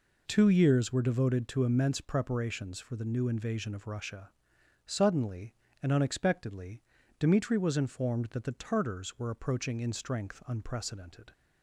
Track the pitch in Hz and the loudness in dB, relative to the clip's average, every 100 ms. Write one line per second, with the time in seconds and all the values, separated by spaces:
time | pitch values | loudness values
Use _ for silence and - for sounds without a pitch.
0 | _ _ - - 208 180 165 127 113 127 | _ _ -2 4 6 8 8 6 4 0
1 | 120 120 131 123 117 135 123 120 139 135 | 2 2 2 2 -2 0 2 4 2 -2
2 | - 143 123 123 117 - 98 92 - 113 | -4 -4 -2 -2 -2 -6 -10 -12 -10 -8
3 | 113 120 123 113 113 110 107 101 107 104 | -2 0 0 -2 -2 -4 -6 -8 -8 -10
4 | - 98 101 _ _ _ _ _ - - | -10 -14 -18 _ _ _ _ _ -12 2
5 | 202 165 110 90 110 _ _ _ 135 143 | 4 4 -2 -6 -12 _ _ _ 0 2
6 | 135 - 185 180 110 98 90 110 _ _ | 2 0 0 0 -6 -10 -10 -12 _ _
7 | _ _ 151 202 - 226 180 143 135 - | _ _ 4 4 4 0 2 0 -2 -2
8 | 127 120 117 123 135 120 - 220 143 92 | -2 -2 -4 -6 -6 -10 -2 -2 -2 -6
9 | 92 - 120 113 - 127 - 117 120 113 | -10 -8 -8 -4 -2 -2 -2 -4 -4 -6
10 | - 120 98 - - 117 - 120 - 101 | -4 -4 -4 -12 -6 -6 -4 -8 -8 -12
11 | 87 - 110 _ _ _ | -14 -20 -20 _ _ _